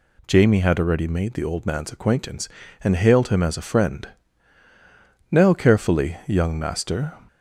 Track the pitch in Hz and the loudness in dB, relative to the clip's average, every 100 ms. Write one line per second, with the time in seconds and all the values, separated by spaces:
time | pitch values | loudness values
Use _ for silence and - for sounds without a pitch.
0 | _ _ - 95 110 101 90 87 85 82 | _ _ 2 4 4 4 2 0 0 -2
1 | 82 85 104 - 80 85 - 76 76 - | -2 -4 -6 -6 -6 -6 -6 -6 -10 -4
2 | 107 131 - - - - - _ 107 90 | -2 -2 -4 -14 -14 -16 -20 _ -2 2
3 | 110 123 123 95 85 - - 117 90 71 | 4 4 2 0 0 -4 -4 -2 -2 -6
4 | - _ _ _ _ _ _ _ _ _ | -16 _ _ _ _ _ _ _ _ _
5 | _ _ _ 160 190 170 127 107 - 80 | _ _ _ 4 4 4 4 4 2 0
6 | 71 82 - 95 82 78 76 73 - 87 | -2 -6 -2 0 0 -2 -6 -8 -6 -6
7 | 151 - _ _ | -6 -10 _ _